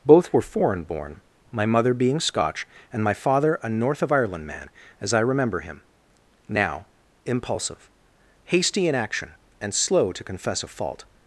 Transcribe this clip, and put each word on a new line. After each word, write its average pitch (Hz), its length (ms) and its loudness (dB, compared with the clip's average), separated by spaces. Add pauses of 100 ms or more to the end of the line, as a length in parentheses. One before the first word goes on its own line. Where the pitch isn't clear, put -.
Both 160 280 8
were 127 80 4
foreign 110 460 0
born, 76 380 -10 (280)
my 107 160 0
mother 117 280 4
being 127 260 0
Scotch - 460 -4 (260)
and 110 100 -4
my 104 120 2
father 143 480 0
a 113 60 -6
north 117 340 -2
of 151 100 0
Ireland 95 340 -2
man, 69 240 -14 (300)
as 98 120 -4
I 113 80 4
remember 120 400 0
him, 78 220 -14 (680)
now, 98 380 -2 (400)
impulsive, - 640 -6 (540)
hasty 180 420 0
in 151 80 2
action, 107 380 -4 (280)
and 104 140 -6
slow 139 380 2
to - 120 -12
confess 95 380 -6
a - 60 -10
fault. - 360 -8 (240)